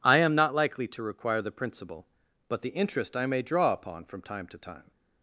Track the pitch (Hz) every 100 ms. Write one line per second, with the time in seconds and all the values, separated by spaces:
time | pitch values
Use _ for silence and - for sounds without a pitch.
0 | 131 143 165 151 156 147 151 - 120 -
1 | 110 101 117 110 104 - 123 - 87 82
2 | - _ _ _ _ 117 127 160 160 139
3 | 110 123 131 131 120 170 156 95 95 82
4 | 82 101 - 101 87 - - 76 - _
5 | _ _